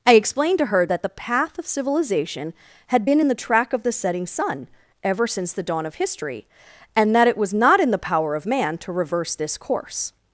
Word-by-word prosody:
I 245 -1 +10
explained 290 - +4
to 295 - +1
her 185 -3 +3
that 180 0 -2
the 195 - -4
path 245 - -2
of 345 - -9
civilization 255 - -1 0.3
had 250 -4 +1
been 285 +7 +3
in 300 -2 +3
the 250 - +1
track 230 +3 +1
of 250 -3 -2
the 240 -1 0
setting 180 -5 0
sun 405 - -2 0.4
ever 195 +5 0
since 185 -6 -1
the 195 - -6
dawn 165 -2 -4
of 155 - -9
history, 385 +2 -4 0.5
and 215 0 +4
that 235 0 +7
it 240 - +3
was 205 -2 -2
not 250 - +6
in 305 -10 +2
the 195 - +1
power 160 -4 -1
of 155 - -6
man 225 - -1
to 180 - -10
reverse 170 -1 -2
this 155 0 -3
course. - - -4
215 Hz, 220 wpm, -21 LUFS, 180-260 Hz, 0.5 s, I